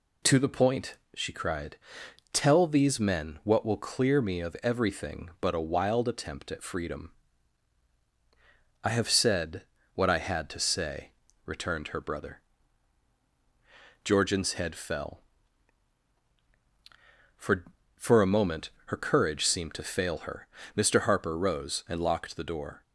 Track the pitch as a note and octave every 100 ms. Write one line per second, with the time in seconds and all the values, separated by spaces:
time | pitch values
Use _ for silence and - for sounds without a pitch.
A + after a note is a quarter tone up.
0 | _ _ - C3+ C3+ - E3+ C3 - -
1 | _ - - - F2 D#2 C#2+ - - -
2 | - - _ - C#3+ D#3 E3+ D3 C#3 C3
3 | G2+ F2 D#2 D2 G2+ A2 A2+ G2+ - -
4 | C3 C#3+ G#2+ F2 E2+ - A#2+ A#2+ G#2+ -
5 | D2+ D2 D#2+ - F#2 E2+ D#2+ F2 G2 A#2
6 | A#2+ - - C#2+ - - - F2+ E2 D2
7 | E2 _ _ _ _ _ _ _ _ _
8 | _ _ _ _ _ _ _ _ - A#2
9 | G#2 - A#2+ F#2+ D#2+ E2+ _ _ _ -
10 | F#2 E2+ - E2+ D2+ - - - D#2+ C#2
11 | - _ _ _ - D#2+ - D#2+ D2+ D#2
12 | C#2+ D2+ D2+ D2+ _ _ _ _ _ _
13 | _ _ _ _ _ _ _ - - _
14 | - G2+ F#2+ G2 F#2 - E2+ - - D2+
15 | C#2+ - _ _ _ _ _ _ _ _
16 | _ _ _ _ _ _ _ _ - -
17 | - _ _ _ - F#2+ - _ _ _
18 | - A#2 F#2+ G#2 F#2+ D#2+ - _ - -
19 | - D3+ F2+ D#2 - F#2 D#2+ - - -
20 | F2+ D#2 - - - - - - G#2+ A2+
21 | - G2 E2 D#2+ F#2+ D2+ C#2+ - - E2+
22 | E2 E2 - - D#2 D#2+ D2 - _